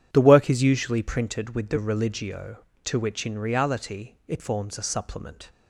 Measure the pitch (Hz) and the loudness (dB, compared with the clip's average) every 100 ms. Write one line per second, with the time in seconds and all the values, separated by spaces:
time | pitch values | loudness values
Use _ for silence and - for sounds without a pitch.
0 | _ 139 131 143 - 127 135 135 - 117 | _ 6 10 8 8 2 2 2 0 -4
1 | 107 - 113 - 110 117 104 110 107 107 | -2 -4 -4 -6 -6 -8 -4 -4 -2 -2
2 | 113 107 101 95 95 110 _ _ - 127 | -2 -4 -10 -10 -14 -16 _ _ -4 -2
3 | 110 - 117 107 110 123 143 123 - 101 | -2 -4 -8 -6 -2 0 0 -4 -6 -12
4 | 117 _ - 160 - 107 101 - - - | -12 _ -10 -10 -4 -4 -4 -8 -6 -6
5 | - - - - - _ | -6 -12 -12 -16 -20 _